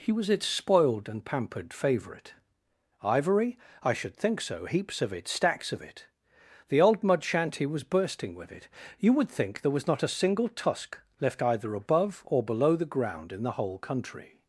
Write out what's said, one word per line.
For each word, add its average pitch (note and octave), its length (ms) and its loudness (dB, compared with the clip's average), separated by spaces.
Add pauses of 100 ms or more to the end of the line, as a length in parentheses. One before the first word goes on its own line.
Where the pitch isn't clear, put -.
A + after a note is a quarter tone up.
He - 100 0
was G#3+ 200 0
its G3 160 2
spoiled C#3 600 4
and A2 160 -8
pampered G#2 520 -4
favorite. - 600 -2 (720)
Ivory? F#3+ 540 2 (260)
I B2+ 80 2
should - 240 -4
think A3 240 0
so. E2+ 240 -8
Heaps E3+ 380 -2
of G#2+ 100 -2
it, F2 160 -8
stacks - 460 0
of - 80 -8
it. - 240 -18 (640)
The C#3 100 4
old G3+ 240 6
mud F#3 180 4
shanty E3 440 -2
was D3 180 -4
bursting D#3 500 -2
with E2+ 160 -14
it. - 200 -18 (280)
You G#3+ 140 4
would C4 180 2
think G2+ 300 -2
there C#3+ 200 0
was - 80 -2
not D3+ 140 2
a - 140 -2
single G3+ 320 2
tusk - 540 -4 (180)
left C3+ 220 -2
either A#2 320 0
above D#3+ 500 0
or C3 180 2
below A#2+ 360 2
the E3 160 -4
ground F#2+ 400 -4
in G#2 100 -6
the B2 160 -4
whole F#2+ 180 -4
country. - 600 -8 (100)